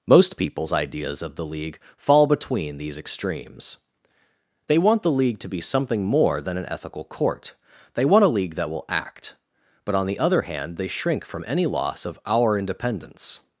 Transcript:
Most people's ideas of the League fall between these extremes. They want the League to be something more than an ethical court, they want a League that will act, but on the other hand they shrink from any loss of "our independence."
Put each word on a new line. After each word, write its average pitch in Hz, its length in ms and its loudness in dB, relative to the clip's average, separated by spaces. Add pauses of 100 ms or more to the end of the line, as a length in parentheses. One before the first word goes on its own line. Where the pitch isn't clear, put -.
Most 175 280 8
people's 80 380 -4
ideas 73 480 -4
of 80 140 -8
the 82 100 -6
League 78 320 -8 (180)
fall 147 300 4
between 113 520 -2
these 73 200 -8
extremes. - 800 -8 (880)
They 156 140 4
want 208 240 4
the 170 80 4
League 131 300 2
to 98 80 -8
be 87 120 -4
something 120 440 0
more 98 360 2
than 90 160 -4
an 90 120 -4
ethical 80 360 -8
court, - 500 -4 (380)
they 131 120 0
want 202 200 6
a 143 100 4
League 92 200 0
that 82 140 -2
will 78 200 -6
act, - 460 -6 (500)
but 98 100 0
on 95 120 2
the 98 100 -2
other 170 260 2
hand 80 340 -6
they 95 100 -2
shrink - 360 -4
from 82 220 -10
any 165 220 -2
loss 71 360 -4
of - 220 -8
"our 110 320 2
independence." 98 840 -6 (180)